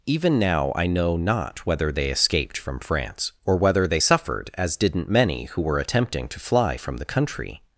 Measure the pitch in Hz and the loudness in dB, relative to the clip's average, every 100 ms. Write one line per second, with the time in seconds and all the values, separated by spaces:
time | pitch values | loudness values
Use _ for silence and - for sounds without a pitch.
0 | - 151 175 135 95 80 69 - 87 87 | -2 2 4 4 4 2 2 0 2 2
1 | 87 85 87 113 73 - - 78 78 71 | 2 2 0 0 -4 -6 -2 0 0 0
2 | 69 65 - 80 67 - - 65 - 78 | -2 0 0 0 -2 -8 -8 -10 -2 -2
3 | 62 - - _ - 92 95 95 92 80 | -2 -8 -10 _ 0 4 4 4 2 2
4 | - - - 53 - - 90 - 101 85 | 2 2 2 -8 -8 -4 -4 0 0 0
5 | - 110 110 62 57 - 78 71 69 120 | 2 2 2 -2 -6 -4 0 -2 0 0
6 | 123 69 62 - - 120 104 - - 60 | 0 -4 -8 -12 0 0 2 -4 -6 -8
7 | - - 147 - 104 - _ | -4 -2 -2 -4 -10 -14 _